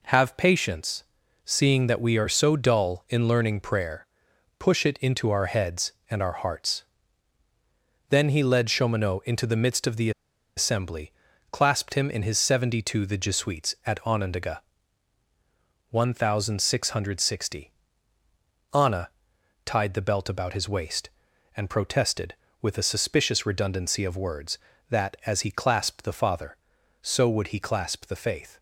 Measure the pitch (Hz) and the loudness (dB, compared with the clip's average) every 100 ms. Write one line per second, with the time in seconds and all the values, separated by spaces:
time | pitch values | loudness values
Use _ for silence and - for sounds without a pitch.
0 | - 131 131 - 185 185 - 82 - - | 4 4 4 2 2 4 0 -4 -6 -8
1 | _ _ _ _ - - 139 131 123 117 | _ _ _ _ -6 2 4 4 2 2
2 | 117 113 104 - 151 156 123 113 92 90 | 2 2 2 2 2 4 4 4 2 -2
3 | _ 120 117 120 113 104 - 101 85 78 | _ 0 2 2 2 -2 -2 -2 -2 -8
4 | - _ _ _ _ _ - 180 147 139 | -16 _ _ _ _ _ 2 2 0 0
5 | 131 127 113 101 92 113 90 87 - _ | -2 0 0 2 2 0 -2 -4 -6 _
6 | _ 107 92 - 92 80 - - _ _ | _ -2 -2 -2 -6 -4 -4 -6 _ _
7 | _ _ _ _ _ _ _ _ _ _ | _ _ _ _ _ _ _ _ _ _
8 | _ 139 147 147 131 123 117 - 120 113 | _ 4 4 4 4 4 2 2 2 2
9 | 104 95 - 120 117 113 123 - - 110 | 2 0 -2 -2 0 2 2 0 -2 0
10 | 113 101 _ _ _ - - 110 90 82 | 0 -2 _ _ _ -4 0 0 -2 -8
11 | 76 _ _ _ _ - 143 139 - 139 | -10 _ _ _ _ 2 2 2 -2 -2
12 | 139 110 104 107 - 131 123 117 - 110 | -2 -2 -2 0 2 2 2 -2 -2 -2
13 | 101 104 101 - - 82 - - - 107 | -2 -2 -2 -2 -4 -6 -6 -6 -4 -4
14 | 113 110 95 90 90 78 _ _ _ _ | -2 -2 -2 -4 -6 -8 _ _ _ _
15 | _ _ _ _ _ _ _ _ _ 113 | _ _ _ _ _ _ _ _ _ 0
16 | 120 117 110 104 104 104 - 123 - 110 | 0 2 0 2 0 -2 0 0 -2 -2
17 | 101 95 - 104 - 73 - _ _ _ | -2 -2 -2 -2 -6 -8 -14 _ _ _
18 | _ _ _ _ _ _ _ 143 139 92 | _ _ _ _ _ _ _ 2 4 2
19 | 85 _ _ _ _ _ - 113 104 95 | -6 _ _ _ _ _ -2 0 0 -2
20 | 95 101 - 92 90 101 90 98 80 - | 0 0 -2 -6 -4 -4 -4 -4 -4 -8
21 | - _ _ _ _ - 101 110 98 - | -10 _ _ _ _ -10 -4 -2 0 0
22 | - - 87 - _ _ 110 107 - 104 | 0 -2 -8 -12 _ _ -4 -2 -2 -2
23 | - 151 - - 107 92 98 92 90 - | 0 0 2 0 -2 -2 -2 -2 -2 -2
24 | 95 90 95 76 71 - _ _ _ 113 | -2 -4 -6 -6 -8 -10 _ _ _ -2
25 | 98 - - 104 104 - 131 110 - - | -2 -6 -4 -2 -2 -2 2 2 0 -6
26 | - - 107 87 76 - _ _ _ _ | -8 -2 0 0 -8 -16 _ _ _ _
27 | - - 120 107 98 104 - 107 87 - | -4 2 2 2 -2 -6 -2 -4 -2 -8
28 | - 95 117 82 - - | -8 -6 -4 -6 -10 -20